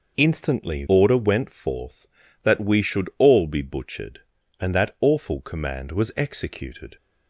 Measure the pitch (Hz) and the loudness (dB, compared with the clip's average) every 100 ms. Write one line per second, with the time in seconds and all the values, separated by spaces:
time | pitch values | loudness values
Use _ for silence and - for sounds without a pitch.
0 | _ - 151 - - 127 - 73 71 95 | _ 0 0 2 -2 -2 -4 -6 4 6
1 | 104 123 104 104 135 - - 64 62 _ | 6 4 2 0 -4 -8 -6 -6 -10 _
2 | _ _ _ _ 107 110 104 107 98 101 | _ _ _ _ 0 0 2 0 0 -4
3 | 92 _ 139 120 80 76 67 67 - - | -6 _ 6 6 2 -4 -6 -10 -10 -12
4 | 52 - _ _ _ _ 92 92 107 _ | -14 -16 _ _ _ _ -2 0 -2 _
5 | 135 151 - 71 - 80 73 67 67 87 | 0 0 -4 -8 -6 -8 -6 -8 -6 -4
6 | 110 - 147 - - - - - - - | -4 -4 -6 -6 -8 -10 -14 -12 -18 -20
7 | _ _ | _ _